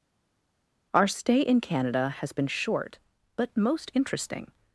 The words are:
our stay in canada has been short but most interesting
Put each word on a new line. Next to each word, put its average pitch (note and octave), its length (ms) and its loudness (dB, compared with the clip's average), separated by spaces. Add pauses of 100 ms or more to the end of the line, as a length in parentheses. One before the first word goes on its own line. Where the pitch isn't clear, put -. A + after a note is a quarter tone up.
(920)
our G3 140 6
stay B3 340 2
in B3 200 4
canada C3 480 0
has C#3+ 240 -6
been C#3 140 -2
short - 520 -4 (380)
but A#3+ 200 -2
most A#3 380 0
interesting - 560 -4 (240)